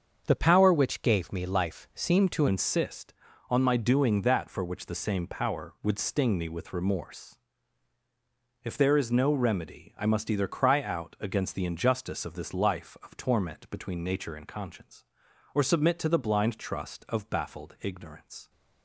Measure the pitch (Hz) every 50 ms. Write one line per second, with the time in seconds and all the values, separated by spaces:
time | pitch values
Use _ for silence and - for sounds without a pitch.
0 | _ _ _ _ _ - 110 - - 160 175 190 190 190 175 147 139 - - -
1 | - 127 110 98 87 - - 92 90 90 95 95 90 82 - - - _ _ -
2 | - - 170 190 196 180 - - 151 135 98 90 - - - 175 139 - - -
3 | - _ _ _ _ - - _ _ - 123 127 131 131 123 120 107 117 131 143
4 | 139 120 104 101 92 123 127 107 85 - - - 90 87 90 - - - 87 -
5 | - - 98 92 85 - - - 123 117 92 78 78 78 - _ - 104 107 -
6 | - - - 147 135 120 101 85 82 82 82 82 - - - 90 90 98 101 85
7 | - - - - - - - _ _ _ _ _ _ _ _ _ _ _ _ _
8 | _ _ _ _ _ _ _ _ _ _ _ _ _ 117 - - 139 139 147 147
9 | 127 113 120 123 131 143 151 135 123 117 107 90 82 - - - - - _ -
10 | 104 110 107 104 - - 110 98 98 95 - - - 127 139 147 123 104 92 85
11 | 82 - - _ - 98 101 101 95 - - 101 92 90 85 82 - 123 127 -
12 | - - 80 - - 87 82 90 82 - - 90 101 104 92 82 - - - -
13 | - - - - - 131 123 110 92 85 - - - _ - - - - 90 85
14 | 85 90 92 - - - 78 78 76 - - 104 98 87 - - - _ - -
15 | _ _ _ _ _ _ _ _ _ _ _ 147 135 - 175 156 147 165 170 -
16 | - 156 165 156 110 107 107 104 104 113 117 - - - - 76 80 - - -
17 | - - - 107 95 _ - 85 76 - - 76 76 78 - _ - 101 90 90
18 | 92 80 76 - _ _ - - - _ _ _ _ _ _ _